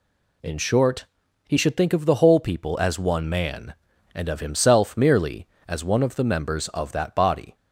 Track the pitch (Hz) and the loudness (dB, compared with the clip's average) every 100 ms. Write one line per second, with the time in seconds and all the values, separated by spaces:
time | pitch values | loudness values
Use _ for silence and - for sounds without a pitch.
0 | _ _ _ _ 87 76 - 120 131 127 | _ _ _ _ -10 -6 0 2 2 0
1 | - _ _ _ _ 143 160 - 180 175 | -14 _ _ _ _ 0 0 0 0 2
2 | 151 156 165 165 139 82 78 82 92 85 | 2 6 6 6 2 -6 -4 -2 -2 0
3 | 90 85 80 87 82 - - - _ _ | -2 0 -2 -2 -4 -8 -16 -20 _ _
4 | _ 90 82 76 78 76 127 117 104 - | _ -8 -6 -6 -6 0 4 6 4 0
5 | 147 120 78 55 - _ - 85 85 110 | 2 2 0 -8 -16 _ -10 -8 -2 0
6 | 131 - 127 85 76 78 - - 73 76 | -2 -2 -2 -2 -2 -6 -6 -8 -6 -6
7 | 80 - 92 78 - _ _ | -4 0 0 0 -10 _ _